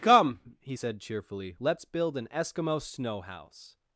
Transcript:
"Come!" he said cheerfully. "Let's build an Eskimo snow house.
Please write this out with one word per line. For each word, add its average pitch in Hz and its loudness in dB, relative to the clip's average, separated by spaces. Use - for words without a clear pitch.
"Come!" 185 6
he 135 -8
said 113 -4
cheerfully. 98 -8
"Let's 147 0
build 165 -2
an 113 -6
Eskimo 160 -2
snow 110 -6
house. 87 -16